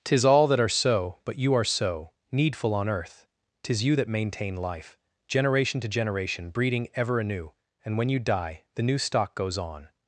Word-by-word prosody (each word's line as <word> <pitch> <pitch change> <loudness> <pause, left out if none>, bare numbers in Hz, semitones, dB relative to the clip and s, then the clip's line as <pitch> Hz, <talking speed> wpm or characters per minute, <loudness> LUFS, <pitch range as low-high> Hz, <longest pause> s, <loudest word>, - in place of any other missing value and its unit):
'Tis 135 -3 +3
all 145 +3 +9
that 135 -3 +3
are 115 - +4
so, 105 -9 +2
but - - -6
you 135 +1 +2
are 120 -3 +4
so; 80 -6 -1 0.2
needful 135 -5 +1
on 100 +1 -1
earth. 95 -6 -6 0.4
'Tis 115 -3 -1
you 145 +3 +4
that 135 -6 +2
maintain 105 -3 -4
life. 90 -2 -8 0.3
Generation 135 0 +2
to 115 - -5
generation, 100 -5 -2
breeding 120 +4 0
ever 120 -1 0
anew; 100 -8 -5 0.3
and 110 0 -4
when 115 +3 +1
you 135 0 +1
die, 90 -9 -3
the 115 - -3
new 130 +3 +2
stock 135 - 0
goes 95 0 -3
on. 80 -6 -9
115 Hz, 190 wpm, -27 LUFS, 95-130 Hz, 0.4 s, all